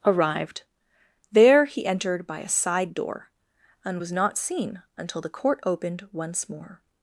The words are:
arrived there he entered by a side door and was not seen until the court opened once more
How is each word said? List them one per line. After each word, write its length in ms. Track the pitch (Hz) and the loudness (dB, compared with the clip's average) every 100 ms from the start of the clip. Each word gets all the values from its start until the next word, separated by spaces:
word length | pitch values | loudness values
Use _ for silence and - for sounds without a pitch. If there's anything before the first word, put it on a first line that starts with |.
arrived 580 | - 180 156 151 156 - _ _ _ _ _ _ _ | 2 2 0 -2 -8 -12 _ _ _ _ _ _ _
there 340 | 214 240 285 | 8 10 8
he 200 | 285 - | 4 -2
entered 420 | - 190 190 175 175 | -4 -2 -2 -4 -6
by 120 | 156 | -10
a 100 | - | -2
side 440 | - 180 175 185 | -2 0 -2 -2
door 360 | 170 - - - _ _ _ _ _ | -4 -6 -8 -14 _ _ _ _ _
and 160 | 190 180 | -8 -8
was 120 | 170 | -4
not 280 | 180 208 - | 0 0 -2
seen 440 | - 359 208 190 _ - | -6 -4 -6 -8 _ -12
until 240 | 175 165 | -8 -8
the 80 | 160 | -8
court 320 | - - 285 | -2 -2 0
opened 460 | 190 175 175 175 196 | -2 -2 -4 -8 -10
once 380 | 165 160 170 - | -10 -6 -6 -8
more 320 | 156 165 180 _ _ | -12 -14 -20 _ _